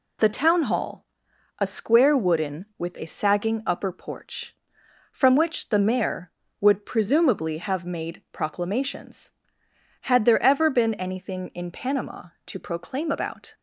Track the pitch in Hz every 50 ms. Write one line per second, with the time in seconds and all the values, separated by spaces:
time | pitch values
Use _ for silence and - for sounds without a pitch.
0 | _ _ _ _ 220 208 214 - 277 330 349 349 302 208 190 - - - - 175
1 | _ _ _ _ _ _ _ _ _ _ _ _ 208 208 - - - - 220 233
2 | 262 294 302 262 202 180 170 151 156 147 147 156 196 _ _ _ 170 175 - -
3 | 170 160 - - - 202 208 202 208 220 226 214 220 - 175 - - 190 180 -
4 | - - 135 - - - - - - - _ _ _ _ _ _ _ _ _ _
5 | _ _ _ - - 262 254 277 330 330 - - - _ 220 208 196 208 240 254
6 | 196 139 127 - 175 _ _ _ _ _ _ _ 202 208 202 202 _ - - 233
7 | 208 208 262 320 349 302 196 - 165 160 156 160 - - 190 175 175 175 180 165
8 | 160 165 165 - _ _ - - 170 156 - - 175 175 202 254 269 - - -
9 | - - - - - - _ _ _ _ _ _ _ _ _ _ _ _ _ _
10 | - - 262 247 208 233 226 - - - 277 269 320 311 254 254 226 226 220 -
11 | 185 185 185 185 _ - 190 185 185 - _ - 180 175 170 - - 254 285 269
12 | 160 - - - - 165 _ _ _ - - 180 - - 170 170 - - - 277
13 | 339 330 190 - 123 - - 208 - - - _